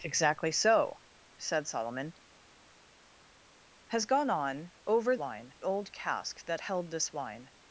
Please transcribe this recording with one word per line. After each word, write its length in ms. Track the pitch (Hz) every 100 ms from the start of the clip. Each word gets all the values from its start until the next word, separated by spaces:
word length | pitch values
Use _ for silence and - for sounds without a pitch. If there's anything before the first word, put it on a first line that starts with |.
"Exactly 480 | 156 - 151 156 160
so," 480 | - 220 214 131 - - - - -
said 300 | - 160 147
Solomon: 480 | 131 117 127 147 - - - - - - - - - - - - - - - - - -
"has 180 | 233
gone 240 | 214 269 277
on, 440 | 170 139 139 175 -
over 300 | - 226 226
wine 400 | 254 139 107 123 -
old 280 | 190 196 202
cask 540 | - 170 113 - -
that 160 | - 165
held 300 | - 185 175
this 200 | 160 -
wine. 400 | 151 123 110 131 - -